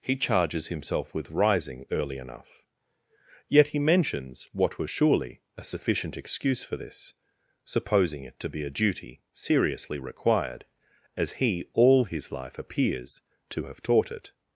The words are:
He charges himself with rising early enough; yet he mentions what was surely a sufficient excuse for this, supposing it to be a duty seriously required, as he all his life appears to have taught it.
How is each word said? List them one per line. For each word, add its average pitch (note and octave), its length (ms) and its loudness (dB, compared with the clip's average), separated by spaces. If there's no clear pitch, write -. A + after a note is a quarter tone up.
He C3 140 -2
charges F2+ 520 2
himself D#2+ 460 -4
with D#2 160 -4
rising D#2+ 600 2
early C#2+ 260 -2
enough; B1+ 480 -14
yet C#3+ 200 8
he D3 120 -2
mentions C#3+ 720 0
what F#2+ 280 2
was D#2 100 -2
surely E2+ 540 2
a F2+ 80 -12
sufficient - 520 -2
excuse - 460 -2
for - 140 -6
this, - 380 -12
supposing F2 580 0
it B1+ 160 -16
to D#2+ 100 -4
be D2+ 140 -4
a C#2+ 80 -4
duty E2+ 500 -2
seriously D#2 680 -2
required, C2 680 -2
as E2+ 160 -2
he G2 400 0
all B2+ 320 6
his E2 260 -6
life C2+ 260 -8
appears D2+ 640 -4
to - 160 -4
have C#2 160 -12
taught A#2 300 2
it. - 220 -14